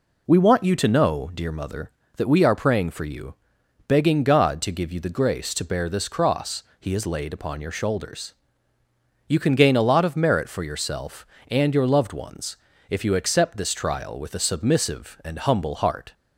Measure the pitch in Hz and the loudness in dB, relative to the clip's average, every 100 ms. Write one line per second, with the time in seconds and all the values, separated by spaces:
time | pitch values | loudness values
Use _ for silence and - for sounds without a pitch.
0 | _ _ - 175 190 202 185 185 123 131 | _ _ 4 6 8 6 4 2 4 4
1 | 127 76 82 85 85 78 73 69 78 _ | 2 0 -6 -6 -6 -6 -8 -10 -12 _
2 | _ - 98 165 147 107 143 117 85 - | _ -4 2 4 4 4 2 2 0 -4
3 | 76 67 65 - _ _ _ _ - 139 | -8 -8 -12 -16 _ _ _ _ 2 2
4 | 160 151 135 147 85 76 - 87 85 87 | 4 2 4 4 4 0 -6 -4 -4 -4
5 | 87 87 131 78 - - 85 90 85 98 | -6 -2 0 0 -6 -6 -4 -2 -2 -4
6 | - - 165 - - - _ _ 95 95 | -4 0 0 0 -6 -10 _ _ -6 -4
7 | 90 78 73 - 80 73 76 - 107 104 | -4 -6 -6 -8 -8 -8 -8 -4 -4 -4
8 | - - - _ _ _ _ _ _ _ | -8 -12 -14 _ _ _ _ _ _ _
9 | _ _ _ 156 160 135 139 127 113 147 | _ _ _ 0 2 4 6 6 4 4
10 | 175 156 160 90 73 - 78 73 - 67 | 2 0 2 0 -2 -8 -8 -6 -6 -6
11 | 67 - - - - 123 143 143 127 143 | -10 -16 -20 -20 -4 0 2 2 2 2
12 | 110 73 - - - - _ _ _ 95 | 0 -8 -12 -12 -12 -14 _ _ _ -4
13 | 104 95 - - - - 90 - 80 69 | 0 0 2 2 0 -2 -6 -2 -2 -4
14 | - 60 76 - - 87 117 160 - 69 | -8 -10 -10 -4 -2 0 2 2 0 -6
15 | - - 82 80 - 120 78 73 92 - | -12 -14 -12 -4 0 0 0 0 0 -2
16 | - _ _ | -14 _ _